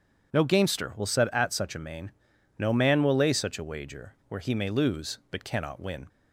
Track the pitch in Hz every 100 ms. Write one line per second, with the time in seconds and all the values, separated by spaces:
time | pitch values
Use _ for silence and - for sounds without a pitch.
0 | _ _ _ 147 151 190 196 - 65 -
1 | 101 - 117 120 123 - 95 82 78 82
2 | 98 _ _ _ _ - 107 120 131 147
3 | 143 135 151 131 98 - 78 78 69 69
4 | - _ _ 101 127 113 98 110 147 80
5 | 78 - _ 90 - 110 76 65 92 76
6 | 64 _ _